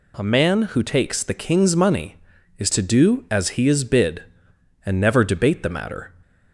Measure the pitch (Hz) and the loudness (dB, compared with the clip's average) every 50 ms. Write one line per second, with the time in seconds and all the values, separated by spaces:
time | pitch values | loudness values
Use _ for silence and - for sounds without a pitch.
0 | _ _ - - 101 101 117 131 151 175 190 220 220 185 - 127 107 - - 139 | _ _ -10 -6 -2 0 2 2 2 2 2 0 -2 0 -2 -2 -2 0 0 -2
1 | 110 - - - - - - - - - 160 185 196 185 170 170 180 202 160 92 | -2 -2 -4 -8 -6 -6 -8 -8 -4 0 2 2 2 2 2 2 2 2 2 -2
2 | 78 - - - - _ _ _ _ _ _ - 101 - - 110 98 90 110 123 | -4 -10 -16 -20 -20 _ _ _ _ _ _ -6 -6 -2 -2 -2 -2 2 4 4
3 | 156 208 240 254 - _ 107 101 90 - - - 123 139 147 143 135 113 135 127 | 4 4 2 -2 -4 _ -2 -2 -2 -2 -4 0 0 0 0 0 0 0 2 2
4 | 101 82 87 - - - _ _ _ _ _ _ _ _ _ _ _ 98 95 92 | 2 0 -2 -8 -18 -20 _ _ _ _ _ _ _ _ _ _ _ -4 -2 0
5 | 98 110 - 131 110 - 98 85 120 135 170 - - - 87 78 - - - - | 0 2 4 2 2 2 0 0 0 0 0 -2 -6 -8 -6 -6 -10 -10 -12 -12
6 | - - _ - _ _ _ _ _ _ | -14 -18 _ -20 _ _ _ _ _ _